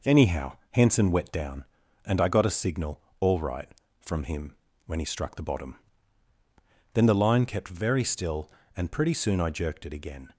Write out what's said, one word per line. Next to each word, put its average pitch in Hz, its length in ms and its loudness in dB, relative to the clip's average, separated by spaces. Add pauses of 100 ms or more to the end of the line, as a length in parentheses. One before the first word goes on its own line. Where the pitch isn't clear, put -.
"Anyhow, 92 520 4 (140)
Hansen 113 400 4
wet 87 200 0
down, 69 340 -6 (400)
and 92 160 0
I 87 60 4
got 104 180 4
a 101 60 2
signal 78 500 -4 (180)
'All 92 200 2
right' 69 300 -6 (300)
from 80 240 -4
him 73 340 -8 (300)
when 82 140 -4
he 76 60 -4
struck - 300 -8
the 78 60 -10
bottom. 69 340 -8 (1160)
Then 113 120 6
the 110 80 6
line 113 320 4
kept - 220 -8
very 113 360 -2
still, 78 460 -4 (260)
and 90 160 -4
pretty 156 220 0
soon 98 260 0
I 85 100 0
jerked 78 360 -6
it 76 80 -10
again. 73 340 -12 (100)